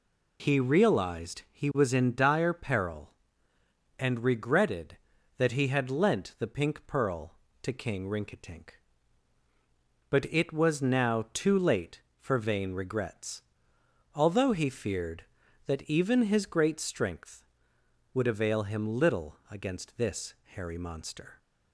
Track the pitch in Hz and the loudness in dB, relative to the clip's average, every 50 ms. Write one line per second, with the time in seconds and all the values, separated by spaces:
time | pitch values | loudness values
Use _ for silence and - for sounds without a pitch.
0 | _ _ _ _ _ _ _ _ - 147 143 139 127 123 143 180 226 226 170 110 | _ _ _ _ _ _ _ _ 0 2 2 4 4 4 4 6 6 6 4 2
1 | 92 90 85 82 85 90 - - - _ _ - 143 143 135 139 143 120 127 127 | 0 -2 -6 -8 -10 -12 -12 -14 -16 _ _ -4 -4 -2 4 4 4 4 4 2
2 | 127 123 120 131 135 139 151 160 165 170 165 - - - 135 110 92 87 80 76 | 2 2 2 4 2 4 4 2 0 0 -2 -4 -4 -2 0 0 0 -2 -6 -10
3 | 76 - _ _ _ _ _ _ _ _ _ _ _ _ _ _ _ _ _ - | -16 -18 _ _ _ _ _ _ _ _ _ _ _ _ _ _ _ _ _ -4
4 | 131 127 123 117 113 131 123 110 107 117 139 180 214 156 101 85 80 - - _ | -2 -2 -2 2 2 2 2 0 0 2 2 2 2 2 -2 -8 -8 -12 -18 _
5 | _ _ _ _ _ _ _ - 127 123 117 135 143 131 135 143 127 127 131 147 | _ _ _ _ _ _ _ 0 0 0 2 0 0 0 0 -2 -2 -2 0 2
6 | 196 208 139 98 85 - - _ 123 104 - 139 147 151 147 - _ - - 139 | 2 2 2 0 -4 -10 -8 _ -8 -6 -2 -2 -2 -2 -2 -6 _ -6 -2 -2
7 | 117 98 87 82 - 82 - _ _ _ _ _ - - 127 - - 120 104 92 | 0 0 -2 -6 -8 -14 -18 _ _ _ _ _ -8 -8 -8 -6 -6 -6 -4 -4
8 | 95 95 104 104 101 - - - - - 85 82 - - - _ _ _ _ _ | -4 -4 -4 -4 -6 -8 -12 -18 -16 -16 -16 -16 -18 -20 -20 _ _ _ _ _
9 | _ _ _ _ _ _ _ _ _ _ _ _ _ _ _ _ _ _ _ _ | _ _ _ _ _ _ _ _ _ _ _ _ _ _ _ _ _ _ _ _
10 | _ _ - 139 131 - 156 160 170 - 165 151 160 165 151 139 139 127 127 131 | _ _ 0 0 0 0 0 -2 -2 0 0 2 2 2 2 2 0 2 2 2
11 | 123 120 113 113 110 - _ - - 196 202 190 180 170 120 92 82 - - - | 2 2 2 0 -2 -4 _ -2 2 2 2 4 4 2 2 2 -2 -8 -16 -20
12 | _ _ _ _ - - 135 123 107 113 104 98 98 95 92 92 95 92 104 110 | _ _ _ _ -2 -2 -2 0 0 0 -2 -2 -2 -4 -4 -6 -6 -4 -4 -4
13 | 95 82 - _ - - - - _ _ _ _ _ _ _ _ _ _ _ _ | -4 -4 -10 _ -14 -14 -14 -14 _ _ _ _ _ _ _ _ _ _ _ _
14 | _ _ _ 147 151 165 175 240 269 277 220 160 156 135 - - - 107 98 90 | _ _ _ 2 2 4 4 4 4 4 2 2 0 -2 -2 -4 -4 -2 -2 -2
15 | 87 82 82 85 - _ _ _ _ _ _ _ _ - 139 135 - - 151 160 | -4 -6 -8 -12 -16 _ _ _ _ _ _ _ _ -4 -4 -4 -2 -2 0 0
16 | 180 202 254 254 233 202 208 214 196 - - 170 156 156 151 - - - - - | 2 2 2 2 2 2 2 0 0 0 2 2 2 2 2 -2 -8 -10 -4 -2
17 | 123 95 82 - - - - - _ _ _ _ _ _ _ _ _ _ _ _ | -2 -2 -2 -8 -14 -20 -20 -20 _ _ _ _ _ _ _ _ _ _ _ _
18 | _ _ _ 131 120 120 110 101 110 107 110 110 101 98 107 107 107 107 110 123 | _ _ _ 0 0 0 2 2 2 2 2 2 0 -2 -2 -2 -2 -2 0 4
19 | 156 170 131 90 78 76 - _ _ _ 101 101 - 98 90 87 - - _ - | 4 4 4 2 -4 -8 -16 _ _ _ -14 -8 -8 -8 -8 -8 -12 -14 _ -2
20 | 120 101 - - - - - _ _ _ - - 90 85 85 85 87 85 82 80 | -2 -2 -2 -6 -12 -12 -16 _ _ _ -10 -8 -8 -6 -6 -6 -8 -8 -8 -10
21 | 78 - - - - - - _ _ _ _ _ _ _ | -12 -12 -14 -14 -18 -18 -20 _ _ _ _ _ _ _